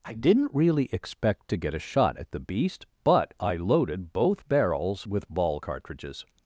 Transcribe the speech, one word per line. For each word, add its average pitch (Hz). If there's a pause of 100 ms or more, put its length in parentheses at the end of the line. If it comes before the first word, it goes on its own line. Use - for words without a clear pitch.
"I 135
didn't 214
really 147
expect -
to 104
get 78
a 80
shot 110
at -
the 76
beast, 104 (160)
but -
I 92
loaded 90
both 165
barrels 95
with 101
ball 82
cartridges. 71 (180)